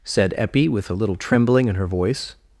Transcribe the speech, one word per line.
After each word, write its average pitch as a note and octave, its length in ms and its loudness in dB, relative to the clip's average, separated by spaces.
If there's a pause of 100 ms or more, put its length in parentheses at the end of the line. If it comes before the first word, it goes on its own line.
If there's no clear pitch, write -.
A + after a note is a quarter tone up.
said F#2+ 340 0
Eppie, C#3 320 0
with G#2+ 200 -4
a F2 40 -4
little G2 220 -2
trembling B2 520 2
in G2+ 80 0
her F#2+ 120 -2
voice. F#2 480 -4 (240)